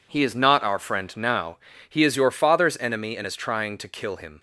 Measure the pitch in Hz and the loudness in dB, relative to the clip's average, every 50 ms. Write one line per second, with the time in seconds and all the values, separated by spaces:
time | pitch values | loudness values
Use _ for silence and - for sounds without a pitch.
0 | _ _ - 147 143 123 104 123 135 135 143 143 - 104 101 95 - - 110 98 | _ _ 0 0 0 0 0 2 4 6 6 4 4 0 -2 -2 -2 -4 -4 -4
1 | 95 92 - 110 110 120 120 104 85 82 85 _ _ - - - - _ - 147 | -4 -6 -8 -4 -2 0 0 0 0 -2 -8 _ _ -20 -20 -20 -20 _ 0 2
2 | 156 147 117 135 135 127 - - 160 151 165 165 175 160 - - 131 117 117 107 | 2 2 4 4 2 2 4 4 4 4 4 4 4 0 0 0 -4 -2 -2 -4
3 | 110 110 113 92 107 95 - - - - 113 110 107 104 104 95 - 98 - - | -4 -6 -8 -8 -8 -8 -8 -8 -4 -4 -2 -2 -2 -4 -6 -10 -12 -14 -10 -8
4 | - 107 92 - 87 78 76 78 | -6 -6 -6 -8 -12 -16 -16 -16